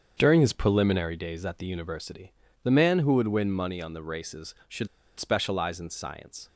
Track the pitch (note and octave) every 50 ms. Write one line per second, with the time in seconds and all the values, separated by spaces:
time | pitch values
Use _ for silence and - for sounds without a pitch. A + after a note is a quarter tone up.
0 | _ _ _ - - C#3+ D#3+ E3+ D3 A2 - - - G#2+ G2+ G2+ G2+ G2 F#2+ F#2
1 | E2+ E2 E2+ E2 F2 E2 E2 E2 F#2 F#2 E2 _ F#2 F#2 F#2 E2+ E2+ E2 D#2+ D#2
2 | - - - - F2+ - _ _ _ _ _ _ _ B2+ C3 C#3+ D#3+ E3+ F3+ F3+
3 | D3+ C#3+ C3+ B2 A2+ G#2+ G#2 G#2+ G#2 G2+ F#2+ F#2 F2+ F2+ F#2 F2 E2+ D#2+ D#2+ E2
4 | D#2 D#2+ D#2+ E2 E2 - - D#2 - - - _ _ _ - - A#2+ - _ _
5 | _ _ _ - - - A2 G2+ - - G2 F#2 E2+ F2 E2+ E2+ F2 E2 - -
6 | - C2+ D2 D2 - - - - - _ _